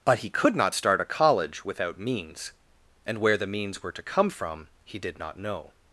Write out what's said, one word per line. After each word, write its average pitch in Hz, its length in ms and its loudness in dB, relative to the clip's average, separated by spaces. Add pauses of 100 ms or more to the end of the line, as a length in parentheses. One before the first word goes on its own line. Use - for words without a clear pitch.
But 123 160 6
he 107 100 -8
could 269 260 2
not 101 200 2
start 95 280 2
a 90 40 -2
college 107 600 2
without 90 340 -4
means, 95 540 -6 (520)
and 110 140 -4
where 107 180 4
the 98 100 -2
means 101 360 -6
were 90 80 -6
to - 120 -12
come 202 260 2
from 80 400 -8 (140)
he - 160 -12
did 87 200 -6
not 80 180 -10
know. 95 360 -8 (200)